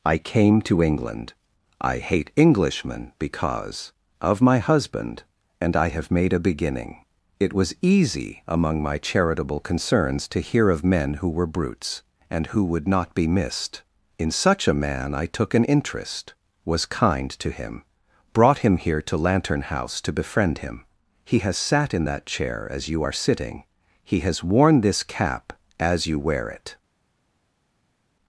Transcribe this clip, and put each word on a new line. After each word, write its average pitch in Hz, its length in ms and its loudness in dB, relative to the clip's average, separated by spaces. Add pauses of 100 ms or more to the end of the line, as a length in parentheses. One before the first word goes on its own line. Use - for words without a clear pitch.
I 80 140 2
came 107 460 4
to 87 180 2
England. 60 520 -2 (460)
I 64 200 -2
hate 78 360 -2
Englishmen 67 840 2
because 60 720 -6 (280)
of 98 220 2
my 127 160 6
husband, 58 640 -2 (380)
and 85 180 0
I 80 120 2
have 78 200 -6
made 90 240 2
a 90 60 2
beginning. 76 680 -4 (340)
It 95 140 0
was 95 300 0
easy 139 640 2
among 78 340 0
my 73 160 -2
charitable 78 600 0
concerns 80 680 0
to 104 100 -2
hear 107 320 2
of 78 120 0
men 80 320 2
who 90 140 -4
were 82 160 -2
brutes, 78 560 -6 (300)
and 82 160 -4
who 107 180 0
would 82 220 -2
not 95 260 0
be 85 140 0
missed. - 560 -2 (340)
In 80 140 -2
such - 360 0
a 80 60 4
man 71 400 -2
I 73 140 -4
took - 260 -4
an 117 120 4
interest, - 680 -2 (320)
was 82 220 -2
kind 69 500 0
to - 140 -6
him, 57 320 -12 (500)
brought 123 260 6
him 98 180 4
here 78 260 -2
to - 140 -4
Lantern 85 440 0
House 65 400 -6
to - 100 -4
befriend 85 480 0
him. 58 240 -10 (400)
He 120 160 0
has 95 200 -2
sat 147 340 0
in 82 140 0
that 71 200 -4
chair 57 460 -6
as 69 160 -8
you 78 160 -2
are 71 120 -2
sitting, - 520 -4 (400)
he 92 160 0
has 87 220 -2
worn 127 400 6
this 101 200 0
cap - 520 -6 (260)
as 82 260 0
you 78 120 -2
wear 69 320 -4
it. - 260 -16 (1500)